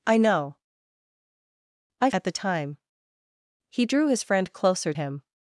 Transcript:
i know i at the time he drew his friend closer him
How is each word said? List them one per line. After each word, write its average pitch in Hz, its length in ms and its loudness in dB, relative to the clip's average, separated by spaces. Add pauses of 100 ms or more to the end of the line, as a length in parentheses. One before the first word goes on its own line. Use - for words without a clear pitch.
i 226 100 4
know 180 400 2 (1400)
i 254 120 4
at 185 120 -2
the 185 80 -2
time 156 460 -6 (920)
he 240 160 0
drew 294 220 2
his 254 140 0
friend 190 300 -2
closer 185 400 0
him 143 320 -6 (160)